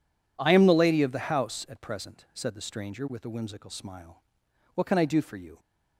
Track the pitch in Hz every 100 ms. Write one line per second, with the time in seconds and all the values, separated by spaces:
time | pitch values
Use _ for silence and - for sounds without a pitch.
0 | _ _ _ - 139 185 190 165 170 160
1 | 139 127 - 151 113 - - 127 - 101
2 | - - _ - 127 101 - 113 101 101
3 | 139 120 120 113 110 101 - - 101 92
4 | 85 - _ _ _ _ _ - - 185
5 | 156 156 - 98 85 82 _ _ _